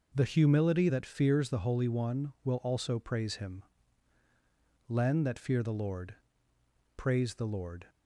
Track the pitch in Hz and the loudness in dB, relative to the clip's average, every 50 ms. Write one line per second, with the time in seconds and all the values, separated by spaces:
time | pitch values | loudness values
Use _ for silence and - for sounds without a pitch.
0 | _ _ - 139 131 - - 160 156 143 143 147 160 170 165 170 180 175 131 127 | _ _ 0 0 0 2 4 6 6 8 6 6 4 4 2 2 2 2 2 0
1 | - - - - 139 139 139 147 143 120 135 107 87 123 120 123 123 120 117 120 | -4 -8 -2 0 2 4 4 2 2 0 -2 -2 0 0 0 0 0 0 0 -2
2 | 117 117 123 135 143 147 - _ _ 131 127 123 - 127 127 123 - - 123 113 | -2 -2 -2 -4 -4 -6 -8 _ _ -4 -4 -2 -2 -4 -4 -2 -2 -2 -4 -4
3 | _ - 127 113 110 107 - - 101 95 92 95 - _ _ _ _ _ _ _ | _ -4 -4 -2 -2 -4 -6 -6 -8 -8 -8 -12 -16 _ _ _ _ _ _ _
4 | _ _ _ _ _ _ _ _ _ _ _ _ _ _ _ _ _ - 117 120 | _ _ _ _ _ _ _ _ _ _ _ _ _ _ _ _ _ -4 -2 0
5 | 120 127 143 165 156 131 117 - - - 131 123 113 113 110 107 104 101 95 90 | 0 2 2 2 0 -2 -4 -6 -2 -2 0 0 0 -2 -4 -2 -4 -4 -4 -6
6 | 90 90 - _ _ _ _ _ _ _ _ _ _ _ _ _ _ _ _ - | -8 -12 -14 _ _ _ _ _ _ _ _ _ _ _ _ _ _ _ _ -4
7 | - 135 127 127 127 113 - - 120 110 104 98 90 87 87 87 - - _ _ | -2 0 0 2 0 -2 -4 -6 -6 -4 -4 -4 -6 -8 -10 -14 -16 -20 _ _
8 | _ | _